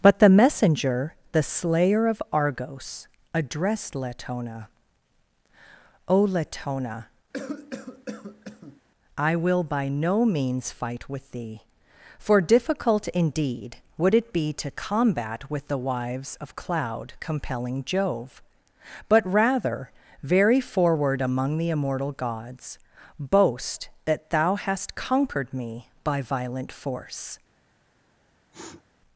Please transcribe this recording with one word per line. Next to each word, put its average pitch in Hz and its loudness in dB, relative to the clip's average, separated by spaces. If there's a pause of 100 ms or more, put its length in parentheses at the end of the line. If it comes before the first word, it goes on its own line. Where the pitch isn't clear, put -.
But 196 8
the 208 8
messenger], 160 4 (180)
the 156 4
slayer 185 2
of 220 -2 (100)
Argos, 143 -4 (280)
addressed 165 -2
Latona: 123 -8 (1400)
"O 190 6
Latona, 135 -2 (2000)
I 156 0
will 180 2
by 143 -2
no 170 0
means 131 0
fight 120 -8
with 135 -10
thee; 113 -10 (580)
for 208 4
difficult 233 2
indeed 135 -2 (220)
would 185 4
it 226 2
be 151 0
to - -8
combat 135 -2
with 143 -4
the 143 -2
wives 127 -4
of - -14
cloud 123 -4
compelling 131 -4
Jove; 135 -4 (680)
but 214 6
rather, 190 2 (320)
very 202 4
forward 147 2
among 131 0
the 170 -2
immortal 139 -2
gods, 120 -8 (400)
boast 147 0 (160)
that - -2
thou 170 2
hast - -4
conquered 254 -2
me 117 -8 (120)
by 143 -2
violent 127 -6
force." - -10 (1800)